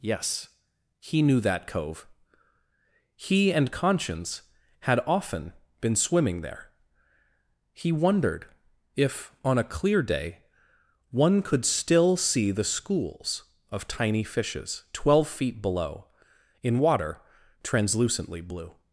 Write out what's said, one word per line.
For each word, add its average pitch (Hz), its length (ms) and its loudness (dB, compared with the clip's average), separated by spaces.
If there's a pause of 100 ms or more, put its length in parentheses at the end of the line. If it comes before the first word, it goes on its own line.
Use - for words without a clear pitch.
Yes, - 560 -6 (420)
he - 220 -2
knew 139 200 4
that 95 260 -2
cove. 80 400 -6 (1080)
He 196 380 2
and 139 180 2
Conscience 151 720 -2 (400)
had 123 240 2
often 104 480 -2 (260)
been 113 160 0
swimming 110 460 0
there. - 280 -12 (1040)
He - 180 -2
wondered 156 560 2 (480)
if, - 380 -2 (100)
on 131 160 2
a 113 60 0
clear 202 360 0
day, 85 440 -4 (680)
one 175 320 4
could 127 220 0
still 170 500 4
see 107 380 0
the 101 100 -2
schools - 800 -4 (280)
of - 180 -8
tiny 110 340 0
fishes - 680 -6
twelve 151 340 4
feet 120 340 -6
below 90 460 -4 (560)
in 120 160 2
water 127 420 0 (420)
translucently 107 760 0
blue. 85 320 -12 (200)